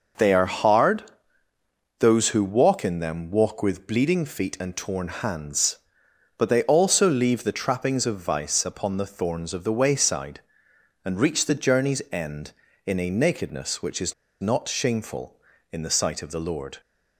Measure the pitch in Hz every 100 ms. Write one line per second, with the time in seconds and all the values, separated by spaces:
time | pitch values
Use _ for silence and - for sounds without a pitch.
0 | _ - 104 92 92 - 110 107 151 214
1 | - _ _ _ _ _ _ _ _ _
2 | 117 113 - 110 98 107 165 190 101 85
3 | 82 85 82 104 107 - 101 92 - 110
4 | 143 180 147 - 95 - 92 90 - 92
5 | 87 - 117 82 73 71 - - _ _
6 | _ _ _ - 113 120 117 156 190 -
7 | 196 131 123 120 107 - - 123 135 131
8 | 120 98 85 76 73 - - - 104 95
9 | 101 - 87 82 82 92 98 113 135 139
10 | - 78 69 - _ _ _ _ _ _
11 | 95 92 131 151 - 143 - 131 135 135
12 | - 90 76 73 76 _ _ _ - 92
13 | 90 98 160 - 78 69 65 - - -
14 | 92 - _ _ 98 127 - - 131 113
15 | - 65 64 _ _ _ _ 85 80 -
16 | 87 78 76 82 82 78 67 - _ _
17 | _